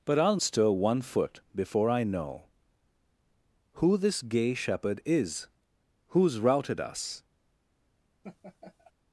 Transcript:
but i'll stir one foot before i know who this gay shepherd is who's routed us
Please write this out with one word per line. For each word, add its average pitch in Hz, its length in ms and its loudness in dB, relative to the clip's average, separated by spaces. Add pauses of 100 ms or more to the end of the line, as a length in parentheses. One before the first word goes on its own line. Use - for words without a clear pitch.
but 147 120 2
i'll 190 240 4
stir 107 280 2
one 104 320 2
foot - 380 -4 (140)
before 104 340 0
i 120 160 0
know 82 420 -6 (1300)
who 190 240 2
this 196 240 0
gay 117 320 0
shepherd 101 500 -2
is 139 440 -2 (600)
who's 165 320 2
routed 123 400 0
us - 440 -10 (1900)